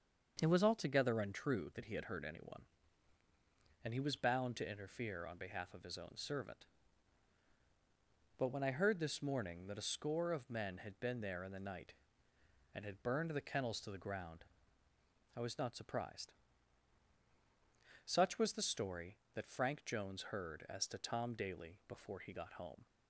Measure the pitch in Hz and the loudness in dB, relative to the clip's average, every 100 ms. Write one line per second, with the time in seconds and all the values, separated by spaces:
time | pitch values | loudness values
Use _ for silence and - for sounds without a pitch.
0 | _ _ _ - 160 180 214 226 151 139 | _ _ _ 2 6 8 8 6 6 6
1 | 123 113 101 98 147 113 73 - 104 98 | 6 4 2 0 2 2 2 -6 -4 -4
2 | - 87 73 80 - - - _ _ _ | -2 -4 -4 -6 -10 -12 -12 _ _ _
3 | _ _ _ _ _ _ - - 113 120 | _ _ _ _ _ _ -20 -6 -2 0
4 | 143 131 120 127 127 113 80 104 98 - | 0 2 4 4 2 -2 -4 -4 -8 -4
5 | 113 90 85 87 92 98 90 90 90 87 | -4 -2 -6 -8 -6 -6 -6 -10 -8 -8
6 | 82 - - 143 98 - - _ _ _ | -8 -8 -4 -4 -4 -12 -16 _ _ _
7 | _ _ _ _ _ _ _ _ _ _ | _ _ _ _ _ _ _ _ _ _
8 | _ _ _ - 131 139 135 131 202 190 | _ _ _ 0 0 4 2 4 4 4
9 | 151 - 143 135 95 85 95 104 - - | 0 0 0 0 0 -6 -6 -4 -4 -2
10 | 151 160 170 160 - 113 101 90 107 95 | 0 2 2 0 -2 -2 -2 -4 -8 -2
11 | 123 123 101 90 95 95 98 90 - - | 0 0 0 -2 -4 -4 -4 -6 -8 -18
12 | _ _ _ _ - - - - 104 98 | _ _ _ _ -20 -20 -12 -8 -8 -4
13 | 123 135 165 147 - 143 123 107 - 98 | 0 0 2 -2 0 0 0 -2 -4 -4
14 | 101 95 85 82 - - - _ _ _ | -2 -4 -4 -10 -16 -20 -20 _ _ _
15 | _ _ _ - 117 - 123 - - 127 | _ _ _ -4 -4 0 -2 -2 -2 -2
16 | 92 - - _ _ _ _ _ _ _ | -2 -8 -14 _ _ _ _ _ _ _
17 | _ _ _ _ _ _ _ _ - - | _ _ _ _ _ _ _ _ -20 -16
18 | - - 190 - 220 - - - 98 87 | 2 6 6 6 2 2 -2 0 0 -2
19 | 87 101 _ - - - 131 147 - 117 | -6 -12 _ -6 -6 0 0 0 -2 -2
20 | 98 95 - 104 87 78 - 98 - 98 | -2 -6 -4 -4 -4 -6 -8 -4 -4 -4
21 | - 117 120 110 98 85 82 92 - - | -2 0 0 0 -2 -2 -8 -12 -12 -12
22 | - 95 - 87 82 - 87 53 - _ | -8 -8 -6 -8 -8 -8 -8 -10 -18 _